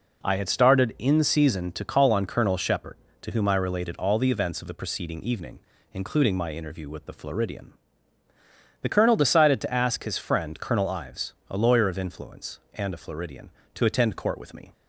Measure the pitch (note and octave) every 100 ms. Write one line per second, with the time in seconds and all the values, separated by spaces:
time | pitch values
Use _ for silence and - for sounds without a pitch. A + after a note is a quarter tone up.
0 | _ _ G2 G2 G2 - B2 C3+ B2 -
1 | B2 D#3 D3 D3+ C#3+ G2 F2 - G2+ C#3
2 | C3+ G2+ G2 - G#2+ F#2 - F#2+ - -
3 | _ _ - A2+ G2+ G2 F#2 F2+ F2 E2
4 | F#2+ A2 C3 G#2+ F2+ E2 E2+ - - -
5 | E2+ E2 A2+ A2+ C#2 A1+ _ _ _ F#2+
6 | F#2+ D3+ B2+ F#2 E2+ D2+ D#2 E2 D2 D2+
7 | - - D2 E2+ G#2+ C2+ - _ _ _
8 | _ _ _ _ _ _ _ _ B2+ -
9 | A3+ G#3 C#3+ E3 D3+ B2+ - B2+ B2 -
10 | A2+ - - A2+ D#2 D2+ - A2 F#2+ F#2
11 | C2 B1 - _ _ G2 A#2 B2 G2+ F#2
12 | F#2 - A1+ G1+ - - _ - G2 F2
13 | - D#2 E2+ C2 G#1 _ _ - A2+ -
14 | A#2 F#2 G2+ - - - - _